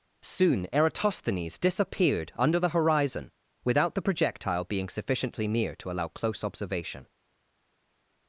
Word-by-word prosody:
Soon 175 - +3
Eratosthenes 150 - +1
disappeared 180 - +2
under 170 +3 +3
the 180 0 +2
horizon 155 -5 +1 0.3
without 145 +7 +2
the 195 - 0
projectile 100 - 0
being 95 0 -3
sufficiently 115 0 -1
near 110 +1 -1
to 90 - -8
allow 90 -2 -3
close 110 +5 -3
observation. 95 -4 -5
120 Hz, 115 wpm, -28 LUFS, -, 0.3 s, Soon